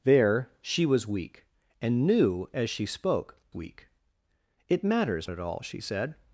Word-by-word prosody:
There 125 -3 +5
she 170 -1 +1
was 130 -7 +2
weak, 100 -5 -7 0.4
and 120 +5 +2
knew 95 - +3
as 115 -4 -1
she 105 - -3
spoke - - -3 0.2
weak. 65 - -13 0.8
"It 180 +2 +2
matters 205 - +1
at 85 - -9
all," 85 -1 -6
she - - -9
said. - - -4
120 Hz, 150 wpm, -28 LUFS, 95-155 Hz, 0.8 s, There